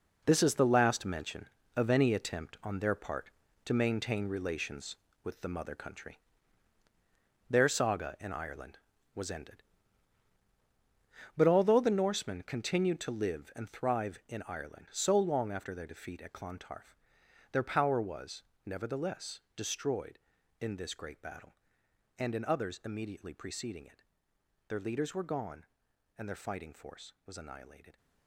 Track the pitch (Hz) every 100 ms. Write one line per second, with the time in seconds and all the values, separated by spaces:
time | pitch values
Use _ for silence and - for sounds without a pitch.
0 | _ _ - 160 156 - 127 123 117 -
1 | 95 82 - 82 80 _ _ - 113 127
2 | 131 104 - 85 78 - 104 98 104 101
3 | - 69 - _ _ _ - 120 117 113
4 | 110 107 101 98 90 80 - 71 - -
5 | _ _ - - 90 87 76 73 - 82
6 | - - _ _ _ _ _ _ _ _
7 | _ _ _ _ _ 123 135 - 117 98
8 | 80 - 104 73 80 69 65 - _ _
9 | _ - 95 82 67 - _ _ _ _
10 | _ _ _ _ _ _ _ _ _ _
11 | _ - - - 160 180 196 226 240 196
12 | 190 202 - 90 - 120 - 180 185 170
13 | - 113 101 78 71 - 113 - 127 120
14 | 107 90 - 113 - 85 73 - - -
15 | - 202 185 143 110 98 - 90 82 -
16 | - 85 80 - 92 90 - - - _
17 | _ _ _ - _ 135 127 156 143 131
18 | 101 69 65 - _ _ - 95 113 135
19 | 175 - - - _ - 107 - 143 117
20 | - - _ _ _ _ 113 95 85 -
21 | 78 76 - 78 - _ _ _ _ _
22 | _ - 123 113 120 156 101 - 110 107
23 | 110 95 92 73 95 - 123 85 65 -
24 | _ _ _ _ _ _ _ 107 104 120
25 | 151 185 165 147 101 76 - _ _ _
26 | _ - 104 92 - 95 80 - 71 -
27 | - _ - 92 76 67 65 71 - -
28 | _ _